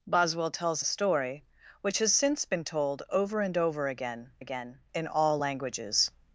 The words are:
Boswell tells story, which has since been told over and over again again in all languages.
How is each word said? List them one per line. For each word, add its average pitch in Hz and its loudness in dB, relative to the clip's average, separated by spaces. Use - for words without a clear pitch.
Boswell 170 2
tells 165 -2
story, 147 0
which 196 0
has 220 2
since 285 2
been 170 -2
told 143 -2
over 202 0
and 185 0
over 151 2
again 123 -6
again 123 -8
in 165 -2
all 151 4
languages. 131 0